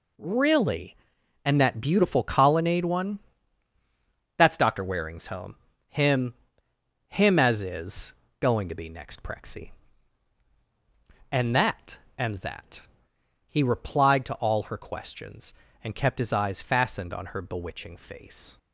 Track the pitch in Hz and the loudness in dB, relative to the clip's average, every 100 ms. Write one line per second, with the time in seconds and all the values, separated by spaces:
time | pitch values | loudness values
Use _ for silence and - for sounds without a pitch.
0 | _ _ 175 233 285 311 170 85 90 _ | _ _ -4 2 4 4 2 -2 -6 _
1 | _ _ _ _ 143 143 131 113 123 190 | _ _ _ _ 2 4 4 2 0 2
2 | - 127 - - 139 160 165 175 175 175 | 4 2 2 6 6 6 2 0 0 -2
3 | 196 202 _ _ _ _ _ _ _ _ | -4 -8 _ _ _ _ _ _ _ _
4 | _ _ _ - 160 - 117 - 92 90 | _ _ _ 4 4 6 0 0 -4 -4
5 | 80 82 - 95 98 - _ _ _ - | -4 -10 -10 -10 -12 -16 _ _ _ 0
6 | 143 135 123 - _ _ _ _ _ _ | 2 2 0 -8 _ _ _ _ _ _
7 | _ - 202 175 127 110 95 85 87 - | _ 2 4 6 4 2 -4 -6 -4 -4
8 | - - _ _ 131 110 92 90 80 82 | -6 -10 _ _ 0 0 -2 -8 -10 -12
9 | 78 - - - - - 80 - _ _ | -14 -12 -10 -10 -8 -10 -12 -18 _ _
10 | _ _ _ _ _ _ _ _ _ _ | _ _ _ _ _ _ _ _ _ _
11 | _ _ - 135 120 123 208 - - - | _ _ -4 -2 2 2 0 -4 -16 -18
12 | _ - 117 98 87 - - - - _ | _ -6 -4 -4 -8 -12 -14 -18 -18 _
13 | _ _ _ _ _ 151 127 117 - 147 | _ _ _ _ _ 0 2 0 -2 4
14 | 139 139 135 - 113 110 - 107 - - | 4 4 0 -2 0 0 -2 -10 -8 -10
15 | - - - - - - _ _ 113 - | -10 -12 -14 -12 -14 -14 _ _ -10 -2
16 | 135 - 117 107 101 95 - 123 127 - | -2 0 -2 0 0 -4 0 2 2 -2
17 | 90 95 95 98 87 90 85 - 90 85 | -6 -8 -8 -10 -6 -8 -8 -10 -14 -18
18 | - - - - - - _ | -16 -18 -12 -10 -10 -14 _